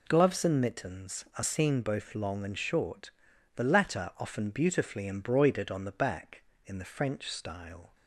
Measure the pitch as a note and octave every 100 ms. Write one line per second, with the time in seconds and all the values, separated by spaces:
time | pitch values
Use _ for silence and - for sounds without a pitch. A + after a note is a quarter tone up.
0 | - D#3+ F#3 F3+ F3 C#3+ B2 - F#2 F#2
1 | F#2+ - - - C3 - D#3 C3+ G#2+ G#2
2 | - G#2+ G2+ G2+ G2+ G2+ - E3 F2 -
3 | - _ _ _ _ - B2 G3 F#3+ G#2+
4 | F2+ - A2 - G#2 G#2+ F3 - - -
5 | G2 G2 G2 B2+ C#3+ G#2+ G2+ G2 G2 -
6 | C3+ F2 - - _ _ - F#2+ F#2 -
7 | C#3 C#3 - - - E2+ E2 E2+ E2+ _